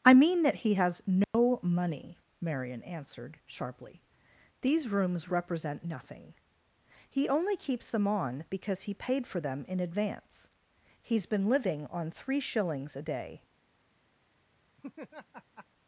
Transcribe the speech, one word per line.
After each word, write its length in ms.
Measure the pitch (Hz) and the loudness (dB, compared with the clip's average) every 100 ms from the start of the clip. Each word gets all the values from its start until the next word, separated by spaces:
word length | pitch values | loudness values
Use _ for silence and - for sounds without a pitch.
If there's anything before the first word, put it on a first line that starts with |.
"I 100 | 254 | 12
mean 280 | 262 320 359 | 10 10 6
that 120 | 311 | 2
he 180 | 185 220 | 2 0
has 300 | 196 180 170 | 4 2 0
no 540 | - 185 202 233 240 254 | 0 2 2 4 2 2
money," 580 | 175 175 175 156 - - _ _ | 0 0 0 -4 -10 -20 _ _
Marion 440 | 170 139 127 123 | -4 -4 -4 -8
answered, 540 | 165 170 139 - 123 156 _ | -10 -12 -12 -14 -14 -14 _
sharply. 540 | - 127 127 120 - _ _ _ _ _ _ | -10 -10 -10 -18 -20 _ _ _ _ _ _
"These 260 | 254 320 262 | 0 0 2
rooms 420 | 202 185 175 - | 0 2 -2 0
represent 580 | 175 175 170 151 147 | -2 0 -4 -4 -6
nothing. 500 | 170 139 - - - - _ _ _ _ _ - - | -8 -8 -12 -18 -18 -20 _ _ _ _ _ -20 -6
He 220 | 269 277 | -2 0
only 260 | 285 370 403 | 0 0 -2
keeps 340 | - 247 - | -2 -4 -2
them 160 | 220 202 | 0 0
on 380 | 208 135 131 - | 0 -2 -4 -6
because 320 | 190 - 190 | -6 -4 -4
he 100 | - | -4
paid 340 | 196 - 269 240 | -6 -2 -2 -2
for 140 | 185 | -4
them 240 | 147 135 147 | -4 -6 -4
in 140 | 185 | -4
advance. 720 | 180 180 208 - _ - - _ _ _ _ _ | -2 -2 -2 -4 _ -20 -20 _ _ _ _ _
He's 240 | - 226 | -2 -2
been 240 | - 202 196 | 0 0 2
living 380 | 269 214 147 151 | 2 0 -4 -6
on 240 | 175 165 | -6 -6
three 300 | - - 277 | -8 -4 -4
shillings 540 | - 226 180 139 143 | -2 -2 -2 -4 -6
a 80 | 135 | -8
day. 420 | 156 131 85 80 _ _ _ _ _ _ _ _ _ _ _ _ _ _ 285 - 247 302 - 254 _ - - _ | -6 -6 -6 -12 _ _ _ _ _ _ _ _ _ _ _ _ _ _ -16 -14 -16 -16 -18 -20 _ -20 -20 _